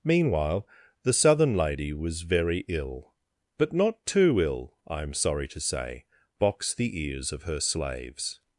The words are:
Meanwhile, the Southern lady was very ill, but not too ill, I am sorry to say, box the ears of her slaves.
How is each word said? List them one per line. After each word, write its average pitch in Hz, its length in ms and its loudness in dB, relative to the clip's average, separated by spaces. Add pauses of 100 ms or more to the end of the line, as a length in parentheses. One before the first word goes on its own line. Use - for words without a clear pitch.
Meanwhile, 107 640 2 (360)
the 127 100 2
Southern 151 420 4
lady 73 380 0
was 80 280 -4
very 85 460 0
ill, 67 460 -6 (440)
but 151 160 0
not 202 320 0
too 175 360 4
ill, 67 360 -2 (100)
I 76 140 -4
am 73 120 -6
sorry 73 360 -2
to - 100 -14
say, 62 460 -6 (340)
box - 340 0
the 120 260 -2
ears 69 320 -6
of 73 120 -10
her 76 160 -4
slaves. 65 800 -6 (180)